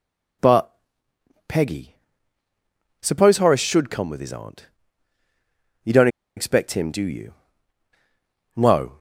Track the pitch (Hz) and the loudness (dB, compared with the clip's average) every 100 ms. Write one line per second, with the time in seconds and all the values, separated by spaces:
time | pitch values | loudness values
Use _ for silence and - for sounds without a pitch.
0 | _ _ _ _ 131 120 - _ _ _ | _ _ _ _ 4 4 0 _ _ _
1 | _ _ _ _ - 160 135 73 64 _ | _ _ _ _ -6 -4 -4 -6 -16 _
2 | _ _ _ _ _ _ _ _ _ _ | _ _ _ _ _ _ _ _ _ _
3 | - 147 202 196 180 135 - 170 139 - | -8 4 4 4 2 2 0 -2 -2 -8
4 | 87 71 67 62 53 - _ _ _ _ | -8 -10 -12 -14 -16 -20 _ _ _ _
5 | _ _ _ _ _ _ _ _ 110 123 | _ _ _ _ _ _ _ _ 2 4
6 | 123 - _ - - 117 - 101 80 87 | 4 0 _ -14 -2 -2 -2 -6 -6 -6
7 | 98 62 53 _ _ _ _ _ _ _ | -8 -8 -14 _ _ _ _ _ _ _
8 | _ _ _ _ _ - 120 82 65 69 | _ _ _ _ _ 0 2 2 -2 -12